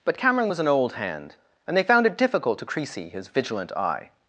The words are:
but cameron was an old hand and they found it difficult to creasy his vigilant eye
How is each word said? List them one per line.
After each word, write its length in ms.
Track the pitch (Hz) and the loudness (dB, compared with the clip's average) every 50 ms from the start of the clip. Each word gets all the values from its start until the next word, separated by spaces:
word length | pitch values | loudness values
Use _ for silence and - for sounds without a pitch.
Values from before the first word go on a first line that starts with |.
| _ | _
but 140 | 175 165 | -2 -2
cameron 320 | - - 262 254 254 233 | 2 2 2 2 2 0
was 120 | 208 175 165 | 0 0 0
an 80 | 160 | 2
old 260 | 147 143 135 127 117 - | 4 4 4 2 0 -2
hand 420 | - 107 92 80 76 73 73 - _ _ _ _ _ _ | -4 -4 -4 -4 -6 -10 -14 -20 _ _ _ _ _ _
and 80 | - 170 | 0 0
they 80 | 190 185 | 2 4
found 220 | - 240 240 233 | 6 4 6 6
it 100 | 226 180 | 2 2
difficult 460 | - 254 254 - 175 - 123 107 - | 2 0 2 2 0 0 0 -2 -2
to 80 | - | -4
creasy 460 | - - 160 147 - - - 85 85 | -8 -6 -6 -6 -6 -8 -10 -12 -10
his 180 | 95 95 95 - | -10 -12 -12 -2
vigilant 420 | _ 135 117 - 117 101 92 - - | _ -2 -2 0 -4 -6 -6 -6 -4
eye 340 | 90 98 87 76 - - - _ _ _ | -2 -2 -2 -2 -4 -8 -16 _ _ _